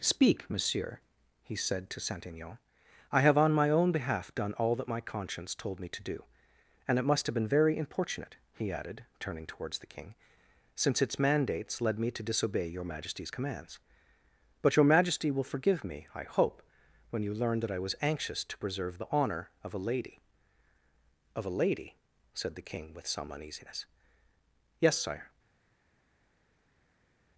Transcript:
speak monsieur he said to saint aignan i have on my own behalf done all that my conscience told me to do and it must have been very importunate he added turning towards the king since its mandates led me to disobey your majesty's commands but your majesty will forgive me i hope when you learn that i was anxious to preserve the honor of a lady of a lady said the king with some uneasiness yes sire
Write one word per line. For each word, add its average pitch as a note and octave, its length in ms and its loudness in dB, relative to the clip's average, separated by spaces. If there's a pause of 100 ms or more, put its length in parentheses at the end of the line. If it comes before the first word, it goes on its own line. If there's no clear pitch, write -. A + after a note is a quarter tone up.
speak - 480 4
monsieur - 500 -2 (440)
he A2 120 -6
said F#2+ 360 -4
to - 80 -8
saint F#2 260 -6
aignan E2 320 -10 (540)
i C3+ 100 6
have C#3+ 160 8
on D#3 160 6
my D3 160 4
own F3 220 4
behalf B2 420 -2
done G#2 200 -2
all A#2 220 2
that A#2+ 120 -6
my A#2 120 -2
conscience F#2+ 540 -8
told F#2+ 260 -6
me F2+ 100 -6
to - 120 -10
do - 240 -6 (640)
and B2 100 4
it B2 80 0
must C#3+ 220 2
have A#2+ 80 -4
been A2+ 120 2
very D#3 300 4
importunate - 600 -4 (200)
he G#2 140 -2
added F#2 340 -6 (140)
turning D#2+ 260 -6
towards D#2+ 320 -8
the - 80 -14
king F#2 300 -14 (600)
since - 280 2
its - 160 -2
mandates C#3 640 0
led A2 180 0
me A2+ 100 0
to - 140 -8
disobey G#2+ 420 0
your F2 180 -6
majesty's E2 460 -8
commands A#2+ 520 -8 (800)
but - 160 6
your D3 80 10
majesty D#3+ 460 6
will C3+ 120 0
forgive D#3+ 400 0
me D#2 320 -8
i D2+ 80 -8
hope - 400 0 (460)
when G#2+ 140 -2
you G#2 100 -2
learn A2+ 260 0
that G#2+ 120 -2
i F#2 80 -2
was F#2+ 220 -4
anxious - 440 -2
to - 120 -12
preserve F2+ 420 -4
the A2 120 -8
honor G#2+ 400 0 (140)
of G2 80 -8
a G#2 60 -4
lady A#2 420 -4 (1160)
of G#2 100 -4
a F#2 120 -2
lady E3+ 400 -2 (360)
said D#2+ 220 -6
the E2+ 60 -10
king D#2+ 320 -12
with D#2+ 120 -14
some D2+ 280 -6
uneasiness - 520 -12 (920)
yes D#3+ 180 4
sire - 360 -8 (2000)